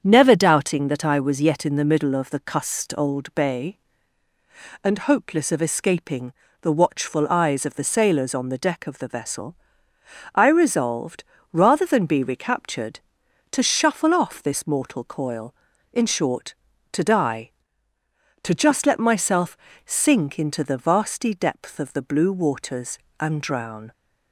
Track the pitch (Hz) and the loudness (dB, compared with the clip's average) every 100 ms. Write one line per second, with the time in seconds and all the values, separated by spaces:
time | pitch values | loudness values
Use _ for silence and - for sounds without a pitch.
0 | 190 233 262 196 190 151 - 147 143 147 | 6 6 8 6 6 4 2 -4 -2 -2
1 | 156 143 135 135 151 147 151 143 147 156 | 0 0 0 2 0 0 -2 0 2 2
2 | 147 135 131 147 - 147 - - - - | 2 -2 -4 -8 -4 -6 -4 -8 -8 -4
3 | 143 139 139 - 143 127 151 - _ _ | -4 -4 -6 -2 -2 -2 -8 -12 _ _
4 | _ _ _ _ _ - - - 196 202 | _ _ _ _ _ -20 -20 -4 -2 -2
5 | - 277 - 160 143 156 160 - 190 180 | 2 0 0 -6 -2 -2 -2 -2 0 -2
6 | - 131 123 _ _ _ 165 151 175 - | -2 -8 -8 _ _ _ -2 2 2 0
7 | - 156 151 175 165 139 143 - 139 - | -4 -2 0 2 2 0 -4 -6 -2 2
8 | 214 151 131 131 127 131 185 165 - 135 | 2 2 0 -4 -4 -4 -4 -4 -12 -10
9 | 127 120 - - 127 - _ _ _ _ | -10 -8 -8 -10 -10 -14 _ _ _ _
10 | _ - - - 240 330 311 160 120 117 | _ -20 -4 4 6 6 4 2 -2 -4
11 | 170 - _ _ _ 165 202 302 359 262 | -8 -14 _ _ _ 4 6 6 2 0
12 | 170 143 131 127 - 247 - - 110 - | 2 0 0 -6 -4 -6 -6 -8 -8 -10
13 | _ _ _ _ _ - 240 - 311 - | _ _ _ _ _ -2 0 2 0 2
14 | 311 349 202 - 147 143 - 143 131 131 | 2 2 0 -4 -6 -4 -4 -4 -4 -10
15 | 117 - 131 117 113 _ _ _ _ - | -10 -8 -6 -6 -10 _ _ _ _ -2
16 | 233 - 139 123 - - _ _ _ - | -2 0 -2 -2 -8 -20 _ _ _ -4
17 | 175 214 131 113 113 _ _ _ _ _ | 0 2 0 -4 -12 _ _ _ _ _
18 | _ _ _ _ - 170 302 277 285 - | _ _ _ _ -4 2 2 2 0 2
19 | 226 214 - 180 175 - - - - - | 0 0 0 0 -2 -8 -20 -20 -8 0
20 | - 262 143 - 151 156 143 131 - 190 | 2 4 2 -2 -4 -4 -4 -2 2 2
21 | 208 - 233 196 160 - - - 143 139 | 0 -4 -4 0 -2 -2 -16 -10 -6 -6
22 | 127 143 185 190 160 135 - 127 123 - | -2 0 0 2 -2 -2 -8 -10 -10 -14
23 | _ _ 156 151 - 131 113 110 110 _ | _ _ -4 -4 -4 -6 -6 -12 -16 _
24 | _ _ _ | _ _ _